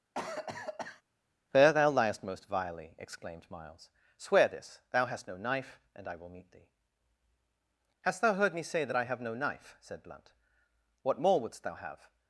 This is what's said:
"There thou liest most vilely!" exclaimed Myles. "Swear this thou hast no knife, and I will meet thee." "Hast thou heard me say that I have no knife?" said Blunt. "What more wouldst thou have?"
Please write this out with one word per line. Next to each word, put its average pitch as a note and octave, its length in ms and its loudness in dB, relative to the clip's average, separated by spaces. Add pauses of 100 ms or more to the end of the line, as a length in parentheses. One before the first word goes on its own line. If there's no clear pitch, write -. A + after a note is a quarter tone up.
(1500)
"There D3 200 10
thou D3+ 180 6
liest A#2 320 2
most F#2+ 240 -8
vilely!" E2+ 520 -4
exclaimed - 520 -14
Myles. D#2+ 400 -12 (260)
"Swear D#3+ 320 6
this - 320 -12 (100)
thou B2 160 2
hast G#2+ 200 -10
no F#2 100 -10
knife, B2+ 440 -6 (160)
and G2 100 -14
I F2+ 100 -8
will F2 120 -16
meet F2+ 240 -18
thee." F2 160 -20 (1300)
"Hast F3+ 180 -2
thou A3 140 4
heard F#3+ 200 4
me E3 80 -4
say D#3 220 -2
that B2 120 -2
I A#2+ 80 2
have B2 160 -4
no A2+ 140 -4
knife?" B2 460 -6
said E2+ 220 -14
Blunt. - 300 -18 (720)
"What B2+ 160 0
more E3+ 220 4
wouldst - 220 -8
thou E2+ 120 -6
have?" D2+ 360 -14 (180)